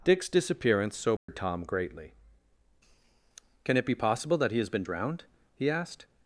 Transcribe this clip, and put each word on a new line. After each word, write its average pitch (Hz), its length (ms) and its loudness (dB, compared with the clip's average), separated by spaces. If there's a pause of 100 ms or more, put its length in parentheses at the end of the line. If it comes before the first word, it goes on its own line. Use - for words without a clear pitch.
Dick's 185 260 4
disappearance 110 680 2
sobered - 400 -2
Tom 87 300 -4
greatly. 80 480 -4 (1500)
"Can 127 100 2
it 123 100 4
be 127 80 0
possible 123 440 0
that 123 140 0
he 117 60 0
has 104 120 0
been 98 160 -2
drowned?" 98 420 -6 (300)
he 139 160 -2
asked. 170 340 -8 (200)